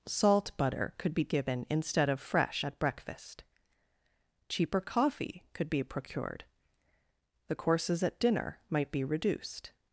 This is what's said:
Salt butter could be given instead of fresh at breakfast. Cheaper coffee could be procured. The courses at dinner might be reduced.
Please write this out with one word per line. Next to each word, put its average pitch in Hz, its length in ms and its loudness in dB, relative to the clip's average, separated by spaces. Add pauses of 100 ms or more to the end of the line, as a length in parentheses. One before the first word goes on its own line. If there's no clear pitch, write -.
Salt 202 500 4
butter - 400 0
could 160 160 -2
be 160 100 2
given 131 460 -2
instead 151 400 2
of 135 100 -2
fresh - 460 0
at 143 160 -8
breakfast. - 640 -6 (1040)
Cheaper 185 340 0
coffee - 640 -2 (100)
could 156 160 -4
be 143 140 0
procured. - 640 -6 (1000)
The 156 80 -2
courses 165 460 0
at - 180 -2
dinner - 400 2 (100)
might 143 220 0
be 135 120 -2
reduced. - 680 -2 (220)